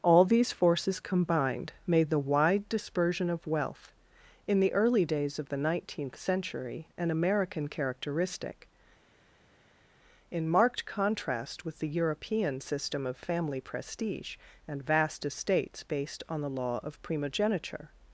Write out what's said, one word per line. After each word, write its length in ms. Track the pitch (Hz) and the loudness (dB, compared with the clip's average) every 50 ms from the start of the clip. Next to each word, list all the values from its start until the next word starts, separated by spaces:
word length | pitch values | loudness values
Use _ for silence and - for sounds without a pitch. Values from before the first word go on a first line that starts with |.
| - | 6
All 220 | 175 165 175 185 | 8 8 8 8
these 260 | 185 226 233 240 - | 8 6 4 4 2
forces 480 | - - 180 170 170 - - 185 185 - | 2 2 4 4 4 4 0 -2 -4 -4
combined 720 | - - 185 180 175 160 170 156 135 131 120 - - 160 - - - | -4 -2 0 0 2 2 2 2 2 0 -2 -4 -8 -10 -12 -10 -2
made 240 | - 170 165 160 147 | 2 4 4 4 4
the 160 | 160 147 139 | 0 0 0
wide 420 | 139 143 143 151 165 190 202 202 | 2 2 4 4 4 2 0 -2
dispersion 640 | - 226 214 - - - 180 170 170 175 - 185 175 | -2 -4 -4 -4 -4 -2 0 0 0 0 0 -2 -2
of 160 | 175 165 - | -2 -4 -2
wealth, 480 | 156 156 151 135 - - - - - _ _ _ _ _ - - - - _ _ | -2 -2 -2 -2 -4 -6 -12 -20 -20 _ _ _ _ _ -20 -20 -20 -20 _ _
in 120 | - 208 196 | 0 2 4
the 140 | 190 190 - | 4 4 2
early 320 | 202 214 240 247 220 175 | 2 2 4 4 2 2
days 320 | 147 160 147 143 143 - | 2 0 0 -2 -2 -4
of 120 | - 143 - | -6 -6 -4
the 80 | 143 | -4
nineteenth 580 | 139 143 156 170 175 - - - - 143 131 - | -2 0 0 -2 -2 -6 -8 -8 -6 -6 -6 -8
century, 720 | - - - 185 190 185 - - - 127 123 117 139 160 _ _ | -6 -2 0 0 0 -2 -6 -8 -8 -8 -6 -8 -10 -12 _ _
an 140 | - 175 170 | -4 -2 0
American 560 | 160 160 170 180 202 208 190 180 - 165 147 | 0 2 2 2 2 0 -2 -2 -4 -6 -6
characteristic, 1000 | 147 - - 143 131 127 _ - 147 143 160 180 180 - - - - - _ - _ _ _ _ _ _ _ _ _ _ _ _ _ _ _ _ _ _ _ _ _ _ _ _ _ _ _ _ - _ _ _ _ | -4 -4 -4 -2 -2 -4 _ -6 -4 -2 -2 -2 -2 -4 -8 -8 -10 -10 _ -20 _ _ _ _ _ _ _ _ _ _ _ _ _ _ _ _ _ _ _ _ _ _ _ _ _ _ _ _ -20 _ _ _ _
in 180 | - 170 160 160 | -4 -2 0 4
marked 360 | 165 180 226 247 - - - | 6 6 6 6 4 -2 -10
contrast 760 | - - 208 196 208 220 - - - 127 113 131 - - - - | -6 -2 0 0 0 0 0 -2 -2 -2 -2 -2 -6 -10 -8 -8
with 160 | 160 - - | -10 -6 -4
the 100 | 160 151 | -4 -2
European 680 | 147 170 170 160 151 - - - 214 220 208 151 131 | 0 0 0 0 0 -2 -4 -2 -2 0 0 0 -2
system 480 | 135 - - 147 143 - - - 143 135 | -4 -4 -4 -4 -4 -2 -4 -4 -2 -2
of 140 | 127 127 - | -4 -4 -6
family 420 | - - 170 170 170 147 139 131 | -4 -2 0 0 0 0 -2 -4
prestige 760 | - - - 127 135 - - - 226 220 151 - - - - - - - - - - | -6 -6 -8 -8 -8 -8 -8 -4 -4 -4 -4 -4 -8 -12 -14 -16 -18 -20 -20 -18 -10
and 160 | - 147 139 | -8 -8 -6
vast 440 | 131 127 156 156 156 151 - - - | 0 2 4 4 4 2 -2 -6 -6
estates 560 | 143 - - - - 190 165 - - - - | -6 -6 -4 0 2 2 2 2 -2 -10 -16
based 400 | - - 156 143 143 - - - - | -6 -4 -4 -4 -2 -6 -8 -14 -8
on 140 | - 165 151 | -6 -4 -4
the 100 | 147 143 | -2 -2
law 300 | 135 131 127 123 120 113 | -2 -2 -2 -2 -2 -2
of 200 | - 151 - - | -4 -8 -10 -10
primogeniture. 880 | - - 165 147 143 143 - - 202 220 214 165 - - - - - - - - - - | -6 -4 -2 -2 -2 -2 0 0 0 0 0 -2 -4 -8 -12 -12 -14 -16 -20 -20 -20 -20